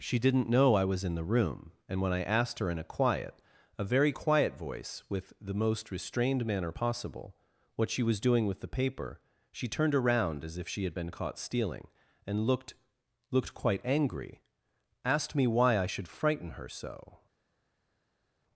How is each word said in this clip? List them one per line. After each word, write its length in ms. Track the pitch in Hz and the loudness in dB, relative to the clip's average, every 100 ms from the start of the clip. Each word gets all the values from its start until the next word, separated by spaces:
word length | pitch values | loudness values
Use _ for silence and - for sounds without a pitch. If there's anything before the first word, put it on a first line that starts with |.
She 160 | - 123 | -2 2
didn't 320 | 127 131 113 | 4 4 4
know 240 | 120 139 | 6 6
I 120 | 104 | 6
was 180 | 95 95 | 4 0
in 100 | 92 | 0
the 100 | 85 | -2
room, 500 | 82 120 90 - - _ - | 0 2 2 -2 -12 _ -6
and 140 | 95 | -2
when 100 | 95 | 0
I 120 | 90 | 0
asked 340 | 90 113 120 - | 0 0 0 -2
her 140 | 95 | -2
in 80 | 82 | -2
a 40 | |
quiet, 520 | 78 - 131 82 - - _ _ _ - | -6 0 0 0 -6 -14 _ _ _ -8
a 60 | |
very 280 | 98 127 147 | 0 2 2
quiet 480 | - - 151 110 69 | 0 0 2 2 -2
voice, 460 | 78 58 - - _ | -8 -8 -10 -14 _
with 240 | 98 - - | -4 -4 -12
the 140 | 98 | -6
most 360 | 101 110 110 - | 0 2 0 -4
restrained 560 | 92 - 123 127 135 113 | -8 -4 0 0 0 0
manner 240 | 101 85 | -2 -2
possible, 680 | - 120 120 82 67 98 - _ _ _ - | -2 -4 -2 -8 -10 -14 -18 _ _ _ -4
what 120 | 110 | -2
she 140 | - | 2
was 180 | 113 104 | 2 2
doing 240 | 123 120 107 | 4 4 2
with 140 | 95 | -2
the 80 | 92 | -6
paper 540 | - 131 131 64 67 _ _ _ | -2 -2 -2 -8 -10 _ _ _
she 160 | - 117 | -8 -6
turned 280 | - 156 | 0 2
around 500 | 139 123 120 92 73 | 4 4 4 2 -2
as 140 | 80 85 | -6 -6
if 100 | 87 | -6
she 160 | - | -2
had 100 | 92 | -2
been 200 | 85 85 | -2 -6
caught 260 | - 82 - | -4 -6 -6
stealing, 480 | - 120 101 57 - _ _ _ - | -4 -2 -2 -4 -12 _ _ _ -4
and 140 | 104 | 0
looked 340 | 113 127 - - _ _ _ _ _ | 2 0 -4 -20 _ _ _ _ _
looked 240 | 127 - | 0 0
quite 260 | - 123 98 | -2 0 0
angry, 560 | 123 147 135 85 50 - _ _ _ _ _ _ | 0 0 0 -2 -10 -14 _ _ _ _ _ _
asked 280 | 127 151 - | -2 -2 0
me 140 | 147 123 | 0 2
why 320 | 113 123 107 | 4 4 4
I 80 | 104 | 0
should 220 | - 87 | -4 -10
frighten 420 | - 151 156 - | -2 0 0 -6
her 160 | - 64 | -10 -12
so! 540 | - 69 - - - _ _ _ _ _ _ _ _ _ _ _ _ _ | -10 -10 -12 -16 -20 _ _ _ _ _ _ _ _ _ _ _ _ _